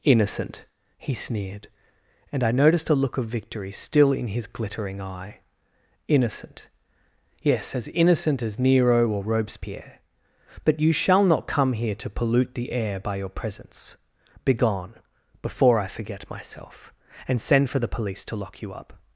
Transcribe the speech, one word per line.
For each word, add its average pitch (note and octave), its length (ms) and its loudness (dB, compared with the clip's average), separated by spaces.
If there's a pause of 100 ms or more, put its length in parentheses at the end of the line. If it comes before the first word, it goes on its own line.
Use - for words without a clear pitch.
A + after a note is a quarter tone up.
"Innocent!" - 600 2 (320)
he - 160 -6
sneered, G#2 540 -4 (640)
and C3 120 -2
I A2+ 80 2
noticed D3+ 380 4
a D3+ 60 4
look C3+ 240 0
of A#2 80 -4
victory G#2+ 440 -8
still C#3+ 400 4
in B2 180 -2
his A2+ 180 -6
glittering G2+ 520 -6
eye. F#2+ 420 -10 (680)
"Innocent! - 640 0 (720)
Yes, C3 320 0
as A#2+ 140 -4
innocent E3 520 2
as A2 160 -4
Nero B2 520 4
or G2+ 140 -2
Robespierre; A2 760 -6 (680)
but D3+ 140 2
you D#3 120 4
shall F#3 320 4
not E3+ 220 2
come C3 280 0
here A2 220 -2
to - 140 -10
pollute A#2+ 460 0
the A#2+ 160 -6
air G#2+ 280 -4
by G2 180 -6
your G2 120 -6
presence. - 680 -10 (480)
Begone! A2 520 0 (480)
before A#2+ 360 4
I G2 60 -2
forget G2+ 460 -12
myself, - 600 -14 (360)
and B2+ 120 0
send C#3 300 4
for - 80 -4
the A#2 100 0
police G2+ 380 -6
to - 100 -8
lock - 280 -10
you G2 100 -10
up. - 240 -16 (180)